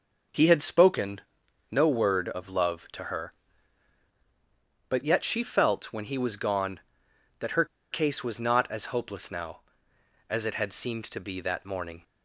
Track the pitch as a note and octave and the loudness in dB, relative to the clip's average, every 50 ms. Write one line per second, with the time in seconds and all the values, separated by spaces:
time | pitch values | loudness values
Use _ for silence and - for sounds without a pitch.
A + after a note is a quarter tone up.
0 | _ _ _ _ _ _ - - D#3 E3 F3 D3+ - - - - F3+ F#3 - A#2+ | _ _ _ _ _ _ 2 4 6 6 6 4 4 0 6 8 8 8 6 2
1 | G2+ G2+ G2+ G2+ - _ _ _ _ _ _ _ _ _ G#2+ C3 D#3 D#3+ C3 A2+ | -4 -4 -6 -10 -14 _ _ _ _ _ _ _ _ _ 0 2 2 4 4 4
2 | A2 G2+ F#2+ F#2 F2 E2+ - F#2 F#2 F#2+ F#2+ F#2 F2 F2 E2+ E2 - - - - | 4 4 4 2 0 -2 -8 -8 -10 -4 0 2 2 2 0 -4 -10 -16 -14 -12
3 | F#2 - F#2+ E2 D#2+ E2 _ _ _ _ _ _ _ _ _ _ _ _ _ _ | -8 -6 -6 -6 -8 -10 _ _ _ _ _ _ _ _ _ _ _ _ _ _
4 | _ _ _ _ _ _ _ _ _ _ _ _ _ _ _ _ _ _ C3 C3 | _ _ _ _ _ _ _ _ _ _ _ _ _ _ _ _ _ _ 0 0
5 | B2+ D3 E3 - - - - A3 A#3+ - - G#3 E3 A#2 G2+ - - - - A2 | 2 2 2 2 2 -2 -4 -4 -4 0 2 2 4 4 2 0 -4 -8 -8 -8
6 | G#2 A2 C3+ C3 B2 A#2+ G2+ G2+ - G#2+ G2+ G2 F#2+ F#2+ F#2+ - _ _ _ _ | -6 -4 -2 -2 -2 -2 -2 -2 -2 0 0 0 0 -2 -6 -10 _ _ _ _
7 | _ _ _ _ _ _ _ _ - - - E3 D#3+ - _ _ _ _ - - | _ _ _ _ _ _ _ _ -8 -2 0 0 0 -2 _ _ _ _ -4 -2
8 | D#3+ D3 C#3 - - A#2+ G#2+ A#2 A#2 A#2+ A#2+ B2 A#2+ - G#2+ A2 - - - A#2+ | 0 0 0 -2 -4 -6 -6 -4 0 2 2 2 2 0 -6 -6 -6 -4 -4 -4
9 | A#2 - G2+ F#2+ - - F#2 E2+ E2+ D#2+ E2 - _ _ _ _ _ _ _ _ | -4 -4 -10 -10 -8 -8 -8 -8 -8 -8 -12 -16 _ _ _ _ _ _ _ _
10 | _ _ _ _ _ _ - A#2 G#2+ A2 G2+ - A2 G2+ - - - B2 A#2 A2+ | _ _ _ _ _ _ -4 -2 -2 -4 -2 -2 -4 -2 -2 -4 -4 -4 -4 -6
11 | A2 - - - F2+ G2+ F#2 F#2 E2+ F2+ F2+ - _ G2 G2 F#2 F2 E2+ E2 E2+ | -8 -8 -10 -8 -8 -6 -8 -4 -4 -4 -4 -4 _ -6 -6 -4 -4 -6 -10 -14
12 | - _ _ _ | -18 _ _ _